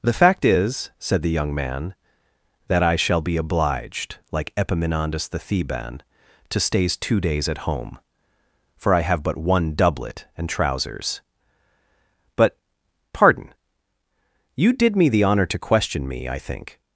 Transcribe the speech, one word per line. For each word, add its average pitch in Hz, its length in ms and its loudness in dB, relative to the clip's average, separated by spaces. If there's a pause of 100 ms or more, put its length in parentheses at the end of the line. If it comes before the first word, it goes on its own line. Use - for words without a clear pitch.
"The 120 100 0
fact 185 320 4
is," 104 520 2
said - 240 -2
the 82 80 -2
young 76 240 -2
man, 71 400 -6 (720)
"that 87 140 2
I 85 140 4
shall 85 260 0
be 82 160 -2
obliged, 76 800 -4 (140)
like 78 260 -4
Epaminondas 80 680 -2
the - 120 -6
Theban, 67 640 -6 (480)
to - 100 -2
stays 92 380 0
two 104 240 -2
days 76 260 -2
at 78 120 -6
home, 64 400 -6 (760)
for - 180 0
I 85 80 4
have 85 200 0
but 78 160 -4
one 80 380 0
doublet 69 500 0 (100)
and 82 140 -6
trousers. 65 720 -4 (1120)
But, 110 220 2 (560)
pardon, - 400 4 (1040)
you 208 180 2
did 233 220 2
me 180 120 6
the 110 160 4
honor 101 220 4
to 90 140 -6
question 78 480 0
me, 64 200 -8
I 65 120 -6
think?" - 400 -12 (160)